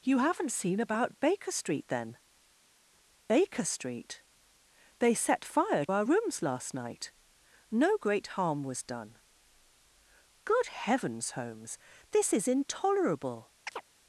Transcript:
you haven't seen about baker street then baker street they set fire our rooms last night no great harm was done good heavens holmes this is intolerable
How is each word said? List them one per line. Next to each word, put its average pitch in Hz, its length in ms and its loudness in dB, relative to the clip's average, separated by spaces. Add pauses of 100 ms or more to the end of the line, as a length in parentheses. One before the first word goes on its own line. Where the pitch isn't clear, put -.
you 262 140 4
haven't 302 340 2
seen 190 280 0
about 226 400 -2
baker 359 320 0
street - 360 -2
then 117 300 -4 (1080)
baker 247 380 2
street - 580 -8 (720)
they 240 160 6
set - 320 2
fire 285 460 2
our 202 140 2
rooms 349 380 2
last 131 320 -4
night 120 400 -10 (580)
no 330 280 4
great 202 300 0
harm 160 340 0
was 135 200 -6
done 113 360 -10 (1300)
good 466 220 2
heavens 151 640 -2
holmes 113 440 -10 (360)
this 427 200 2
is 269 160 2
intolerable 254 1040 -2 (560)